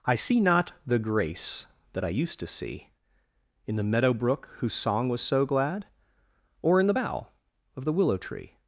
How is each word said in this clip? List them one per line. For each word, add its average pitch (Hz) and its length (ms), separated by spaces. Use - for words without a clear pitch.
I 123 120
see 240 240
not 180 340
the 120 120
grace 107 680
that 90 100
I 90 60
used 127 300
to 87 80
see - 420
In 110 80
the 107 80
meadow 117 300
brook 120 440
whose 113 160
song 120 360
was 120 120
so 135 240
glad, 143 400
or 180 160
In 190 80
the 202 60
bough 208 360
of 135 80
the 147 80
willow 156 260
tree. - 360